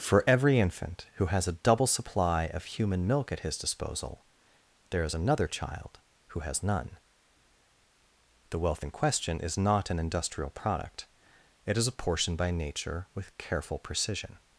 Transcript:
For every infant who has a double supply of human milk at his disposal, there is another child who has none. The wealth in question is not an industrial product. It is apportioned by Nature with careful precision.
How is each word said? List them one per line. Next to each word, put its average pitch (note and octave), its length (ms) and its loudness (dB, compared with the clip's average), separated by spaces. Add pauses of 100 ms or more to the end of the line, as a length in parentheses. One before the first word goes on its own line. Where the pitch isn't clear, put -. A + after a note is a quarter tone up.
For - 240 6
every C3 360 6
infant F2 560 -2
who G2 100 2
has F#2 200 2
a F2+ 60 -2
double A2+ 320 4
supply E2+ 600 2
of D#2+ 180 -6
human F#2+ 420 0
milk B2+ 280 0
at - 80 -6
his D#2 160 -4
disposal, - 680 -6 (640)
there F2 120 0
is D#2 100 -2
another F2+ 360 2
child - 500 -8 (300)
who E2 140 -6
has D2 200 -4
none. F#2 300 0 (1600)
The E2+ 80 -2
wealth E2+ 260 0
in F2 80 -6
question - 480 0
is - 180 -4
not G2+ 320 2
an F2 80 0
industrial E2 540 -2
product. - 560 -4 (580)
It G#2 120 0
is A#2 100 2
apportioned F2 500 -2
by F2 140 0
Nature D#2+ 640 -4
with - 220 -10
careful - 420 -4
precision. - 580 -6 (220)